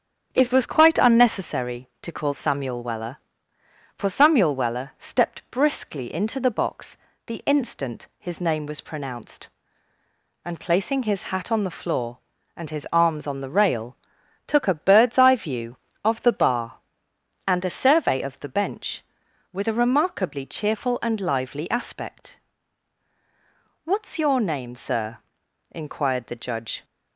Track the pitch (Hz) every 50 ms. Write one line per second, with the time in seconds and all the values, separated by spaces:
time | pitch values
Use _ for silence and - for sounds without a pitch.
0 | _ _ _ _ _ _ _ - 254 - 247 262 - - - - 311 330 320 -
1 | - 247 233 233 240 233 - - 185 - - 135 123 123 123 120 127 _ _ _
2 | - - - - 160 143 143 - - 156 143 143 139 131 123 120 117 120 113 110
3 | 110 117 139 _ _ _ _ _ _ _ _ _ _ _ _ _ _ _ _ _
4 | - 196 - - 285 320 320 254 180 151 139 127 127 117 117 123 135 143 _ _
5 | - - - - - - _ - _ _ - 247 285 302 - - - _ - 143
6 | 123 - - 165 202 214 - 262 233 247 208 - 135 113 - - - - - _
7 | _ _ _ _ _ - 233 - - - 285 - 156 - - - 139 123 117 -
8 | - _ _ _ - 180 170 - 175 170 156 156 151 147 151 - _ - - 147
9 | 143 135 123 117 - - - - - - _ _ _ _ _ _ _ _ _ _
10 | _ _ _ _ _ _ _ _ _ 175 170 - - - 170 196 196 - 277 269
11 | 233 214 202 190 - - 190 185 175 - 233 220 202 180 - - - 175 160 131
12 | 120 117 123 _ _ _ _ _ _ _ _ - 170 147 156 151 139 - - 170
13 | 170 170 156 151 - 151 139 139 135 131 143 196 208 180 127 110 110 123 - _
14 | _ _ _ _ _ _ _ _ _ - - 294 - 208 165 151 _ - 196 214
15 | 240 240 - 269 254 262 262 233 - 151 131 120 113 117 127 _ _ _ _ _
16 | - 214 226 - - 247 202 _ 165 135 123 120 117 117 - _ _ _ _ _
17 | _ _ _ _ _ _ _ _ _ - 185 180 185 180 - - - 254 302 330
18 | - - 131 131 - 139 - _ - 135 _ 202 208 147 - - - - - -
19 | _ _ _ _ _ _ _ _ _ _ - 185 202 226 214 233 240 247 254 277
20 | 320 359 _ - 196 151 - 139 135 - - - - 208 220 - - 254 247 -
21 | - 233 226 196 196 175 139 131 131 127 - 143 165 - 208 247 - - - -
22 | 120 - _ _ _ - - _ _ _ _ _ _ _ _ _ _ _ _ _
23 | _ _ _ _ _ _ _ _ _ _ _ _ _ _ _ _ _ 311 370 440
24 | - - - - 311 294 269 254 220 180 151 135 123 120 123 123 - - 131 117
25 | 107 110 117 - _ _ _ _ _ _ _ _ _ _ - 170 156 143 - -
26 | 147 135 131 127 117 - 123 117 - 131 117 113 113 - - - _ _ _ _
27 | _ _ _